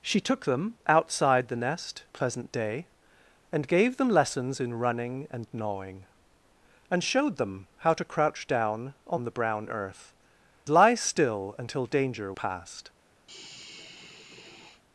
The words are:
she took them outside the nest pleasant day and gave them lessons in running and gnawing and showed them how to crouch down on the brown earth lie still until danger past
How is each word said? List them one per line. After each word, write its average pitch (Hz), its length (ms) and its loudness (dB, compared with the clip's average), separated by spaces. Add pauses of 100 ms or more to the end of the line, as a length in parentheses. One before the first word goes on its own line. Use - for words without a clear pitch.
she - 180 0
took 262 260 0
them 156 320 0 (100)
outside 139 600 4
the 120 120 -4
nest - 520 -6
pleasant 123 380 -4
day 117 360 -4 (640)
and 151 160 -2
gave 226 300 4
them 262 120 2
lessons 135 500 2
in 120 140 -2
running 120 560 -4
and 120 240 -8
gnawing 98 520 -8 (840)
and 180 140 0
showed 262 340 0
them 98 300 -4 (100)
how 165 160 2
to - 120 -2
crouch - 420 -2
down 117 480 -2 (100)
on 123 180 -4
the 117 80 -6
brown 110 380 -2
earth 101 440 -8 (540)
lie 190 260 8
still 107 640 0
until 127 280 -4
danger 113 480 -2
past 92 600 -8 (2000)